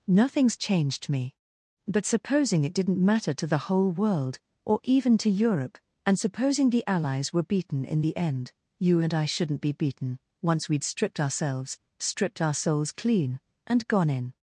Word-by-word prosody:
"Nothing's 240 +5 +4
changed 155 -11 -1
me. 135 -1 -3 0.5
But 205 -1 0
supposing 235 - +2
it 140 +4 -2
didn't 185 -1 +1
matter 210 -4 +3
to 165 - -4
the 155 -2 -1
whole 190 0 +3
world, 170 -9 -1 0.3
or 215 0 +2
even 255 -2 +5
to 220 - +1
Europe, 195 - +1 0.3
and 195 -2 +4
supposing 260 +6 +2
the 235 0 +1
Allies 140 -8 -1
were 170 0 +1
beaten 165 -7 -2
in 155 +3 -1
the 155 +1 -1
end, 135 -8 -3 0.3
you 180 -2 +4
and 165 0 0
I 155 -1 +1
shouldn't 150 -2 -1
be 150 -2 -1
beaten, 135 -4 -4 0.2
once 165 -3 0
we'd 150 -2 0
stripped 210 -5 -2
ourselves, 135 -2 -2 0.2
stripped 185 -3 -2
our 155 -2 +1
souls 150 -1 0
clean, 170 - 0 0.3
and 235 -1 +1
gone 195 -8 +3
in. 125 -2 -3
175 Hz, 175 wpm, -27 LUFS, 145-210 Hz, 0.5 s, even